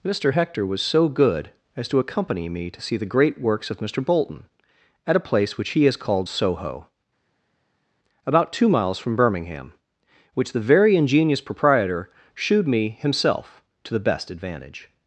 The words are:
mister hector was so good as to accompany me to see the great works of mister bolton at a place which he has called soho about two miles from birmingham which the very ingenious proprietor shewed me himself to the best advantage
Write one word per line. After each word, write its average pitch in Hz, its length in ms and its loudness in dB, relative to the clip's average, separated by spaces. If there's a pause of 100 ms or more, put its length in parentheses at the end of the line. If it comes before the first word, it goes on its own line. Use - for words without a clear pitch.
mister 190 280 -2
hector 135 360 -2
was 95 160 -4
so 160 280 2
good 131 420 0 (240)
as 120 140 -8
to 135 100 2
accompany 117 520 -2
me 87 200 -6
to - 120 -16
see - 160 -4
the 98 160 -6
great 147 280 2
works 110 300 -2
of 107 100 -8
mister 107 180 -6
bolton 139 440 -2 (640)
at 160 80 0
a 180 140 -2
place 101 280 0
which 107 140 -6
he 151 140 2
has 131 120 4
called 95 320 -2
soho 80 600 -4 (1400)
about 156 240 2
two - 160 2
miles 104 320 2
from 117 160 -4
birmingham 85 580 0 (600)
which 127 160 -2
the 123 80 -4
very 180 380 6
ingenious 147 440 2
proprietor 98 680 0 (240)
shewed 208 320 0
me 113 220 0
himself - 760 -4 (220)
to - 80 -6
the 110 80 0
best - 280 -2
advantage 85 600 -12 (160)